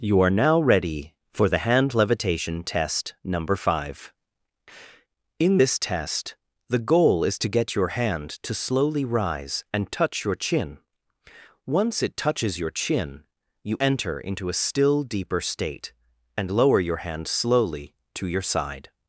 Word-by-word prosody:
You 105 Hz, -3 st, +4 dB
are 90 Hz, 0 st, +5 dB
now 155 Hz, +12 st, +5 dB
ready 85 Hz, -, +2 dB, 0.2 s
for -, -, +3 dB
the -, -, +1 dB
hand 130 Hz, +3 st, +3 dB
levitation 100 Hz, -7 st, +1 dB
test -, -, -2 dB
number 90 Hz, +1 st, -1 dB
five. 75 Hz, -8 st, -3 dB, 1.3 s
In 185 Hz, +4 st, +4 dB
this 130 Hz, -8 st, +5 dB
test, -, -, -3 dB, 0.3 s
the 120 Hz, -1 st, 0 dB
goal 160 Hz, -, +5 dB
is 100 Hz, -, 0 dB
to 110 Hz, -, 0 dB
get 115 Hz, +2 st, 0 dB
your 95 Hz, -4 st, +2 dB
hand 90 Hz, -10 st, -3 dB
to -, -, -4 dB
slowly 140 Hz, +2 st, 0 dB
rise 95 Hz, -, -2 dB
and 100 Hz, -2 st, -2 dB
touch -, -, -1 dB
your -, -, -1 dB
chin. -, -, -2 dB, 0.9 s
Once 205 Hz, -, 0 dB
it -, -, -2 dB
touches 115 Hz, -, -1 dB
your 80 Hz, -2 st, -3 dB
chin, 70 Hz, -1 st, -3 dB, 0.4 s
you 110 Hz, +1 st, -4 dB
enter 135 Hz, -1 st, 0 dB
into 95 Hz, -1 st, -6 dB
a 90 Hz, -, -1 dB
still 145 Hz, +1 st, +2 dB
deeper 95 Hz, -7 st, -3 dB
state -, -, -5 dB, 0.4 s
and 95 Hz, -2 st, -3 dB
lower 120 Hz, +2 st, +5 dB
your 85 Hz, 0 st, -4 dB
hand 80 Hz, -1 st, -6 dB
slowly 110 Hz, -, +1 dB, 0.2 s
to 95 Hz, -, -5 dB
your 95 Hz, +2 st, -2 dB
side. 70 Hz, -7 st, -3 dB
100 Hz, 150 wpm, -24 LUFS, 85-130 Hz, 1.3 s, are